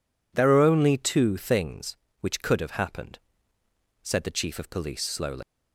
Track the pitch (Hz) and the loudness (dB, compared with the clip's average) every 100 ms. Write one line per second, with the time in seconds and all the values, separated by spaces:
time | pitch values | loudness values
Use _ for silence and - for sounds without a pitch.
0 | _ _ _ - 135 139 151 160 147 135 | _ _ _ 0 6 6 6 6 4 2
1 | - 151 117 95 - 113 78 60 - - | 0 2 2 0 0 0 0 -10 -14 -16
2 | _ _ 95 - - 107 80 - 98 - | _ _ -6 -6 -2 -2 -2 -4 -6 -6
3 | - - _ _ _ _ _ _ _ _ | -14 -20 _ _ _ _ _ _ _ _
4 | - 98 90 - 82 - - 95 76 65 | -4 -4 -4 -6 -6 -8 -8 -8 -8 -8
5 | - - 76 65 - _ _ | -8 -6 -8 -8 -14 _ _